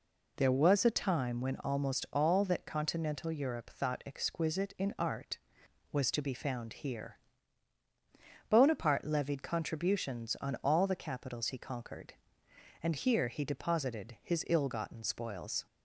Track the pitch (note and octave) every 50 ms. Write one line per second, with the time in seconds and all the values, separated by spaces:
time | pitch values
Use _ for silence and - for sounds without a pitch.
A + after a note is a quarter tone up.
0 | _ _ _ _ _ _ _ - C3+ C3 B2+ C3 D3 F3 G3+ G3+ - A#3 - -
1 | - G3+ F3 D3 B2+ B2 A#2+ A#2+ B2+ C3 C3+ - - C#3 C#3 C#3+ C#3+ C3+ C3 -
2 | - - - C#3+ D3+ D#3+ F3+ G3 G3+ F3+ F3+ - _ - - D3+ D3+ - - E3
3 | D#3+ D#3 D3+ - - E3 E3 D3 C#3 C3 A#2+ A#2+ - - - - C#3 B2+ B2+ -
4 | - - - - - - - - E3 D#3+ D#3 F#3 G3 G3 - - G3 G3 - -
5 | E3 D#3+ A2+ A#2+ - _ - - _ _ _ _ - - _ _ _ _ - C#3+
6 | C3+ - - D3 C3+ C#3 B2 - - C#3+ C3 A#2+ A2+ A2+ - - - C#3 B2 A2
7 | - A#2 - _ _ _ _ _ _ _ _ _ _ _ _ _ _ _ _ _
8 | _ _ - _ - - - - - _ G#3+ A3+ C4 D4+ D#4+ - - D#3+ C#3+ -
9 | - - D3+ D3 C#3 C#3+ C#3+ C3+ - - - E3 D#3+ - E3+ D3 E3+ F3+ G3+ F#3+
10 | - C#3+ B2 A#2+ A#2 A2 - - - C#3 C#3 - - C#3 D3+ E3+ F#3+ F#3+ F#3+ -
11 | - D#3+ C3+ B2 - B2+ - A#2 A#2 - - B2 - - C3 A#2+ A2+ - - -
12 | - - - _ _ _ _ _ _ _ - - - - - - - E3 D#3+ -
13 | - B3+ A#3+ F#3 C3 A2+ - - C#3+ - C#3+ - - E3+ E3+ D#3+ C#3 B2+ A2+ A2
14 | G2 A2+ A#2 _ _ - F3 E3 - - E3+ D#3 C#3+ C3 A#2 A2+ G#2 - - A2+
15 | A2+ - - - A#2+ A#2 G2+ F2+ E2 G#2+ - - - _ _ _